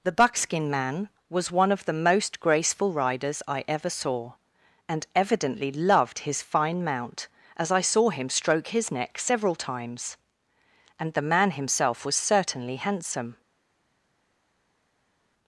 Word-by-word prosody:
The 185 Hz, +5 st, +5 dB
buckskin 170 Hz, -10 st, +1 dB
man 140 Hz, +9 st, -3 dB, 0.2 s
was 180 Hz, 0 st, -2 dB
one 190 Hz, +2 st, +4 dB
of 200 Hz, -1 st, -1 dB
the 170 Hz, -, -1 dB
most 175 Hz, +6 st, +2 dB
graceful 165 Hz, +5 st, +2 dB
riders 140 Hz, -1 st, -2 dB
I 140 Hz, -1 st, -3 dB
ever 155 Hz, +3 st, -2 dB
saw, 125 Hz, -6 st, -4 dB, 0.6 s
and 155 Hz, -2 st, -3 dB
evidently 150 Hz, -, +1 dB
loved 155 Hz, -3 st, +3 dB
his 145 Hz, -2 st, -3 dB
fine 165 Hz, +4 st, 0 dB
mount, 130 Hz, -7 st, -5 dB, 0.3 s
as 165 Hz, +2 st, -3 dB
I 185 Hz, 0 st, +4 dB
saw 220 Hz, +5 st, +4 dB
him 130 Hz, -11 st, -5 dB
stroke 160 Hz, +4 st, +1 dB
his 230 Hz, 0 st, 0 dB
neck 125 Hz, -, -5 dB
several 220 Hz, -7 st, +1 dB
times 120 Hz, -5 st, -7 dB, 0.8 s
and 160 Hz, 0 st, -5 dB
the 150 Hz, -, +2 dB
man 170 Hz, +7 st, +4 dB
himself 135 Hz, -6 st, 0 dB
was 140 Hz, +1 st, +1 dB
certainly 135 Hz, -, +1 dB
handsome. 135 Hz, -9 st, -4 dB
160 Hz, 135 wpm, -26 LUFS, 135-185 Hz, 0.8 s, The